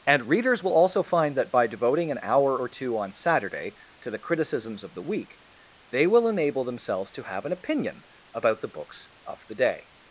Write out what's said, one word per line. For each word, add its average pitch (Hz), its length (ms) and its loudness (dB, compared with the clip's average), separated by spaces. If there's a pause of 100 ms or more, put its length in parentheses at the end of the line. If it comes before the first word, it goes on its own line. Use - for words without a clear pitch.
And 139 180 4
readers 226 400 0
will 226 100 0
also 180 300 4
find 151 340 0
that - 140 0
by 120 160 4
devoting 127 440 0
an 120 120 -4
hour 135 340 2
or 123 100 -2
two 120 300 -4
on 101 140 -4
Saturday 101 640 -2 (260)
to - 80 -8
the 104 100 -6
criticisms 120 640 -2
of 92 120 -14
the 90 80 -10
week, 175 360 -6 (500)
they 143 180 4
will 233 200 4
enable 147 360 0
themselves 113 480 -4
to 127 120 -12
have 98 220 -6
an 151 60 -4
opinion 180 520 -4 (300)
about 113 280 2
the 117 60 -6
books - 420 -10 (160)
of - 200 -12
the 110 100 -12
day. 104 360 -2 (180)